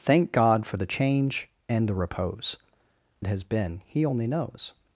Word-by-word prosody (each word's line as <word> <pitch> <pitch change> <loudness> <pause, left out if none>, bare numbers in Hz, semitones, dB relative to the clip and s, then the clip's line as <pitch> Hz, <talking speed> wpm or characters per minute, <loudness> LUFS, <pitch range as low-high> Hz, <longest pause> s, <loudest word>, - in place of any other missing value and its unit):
Thank 165 +5 +5
God 110 -2 +5
for 100 - -5
the 95 - -3
change 135 +3 +1 0.2
and 115 -1 +2
the 105 - 0
repose! 90 -2 -2 0.6
It - - -7
has 100 -1 -2
been 95 -3 -3
He 150 +10 0
only 125 -6 0
knows! 120 - -3
115 Hz, 170 wpm, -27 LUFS, 100-135 Hz, 0.6 s, Thank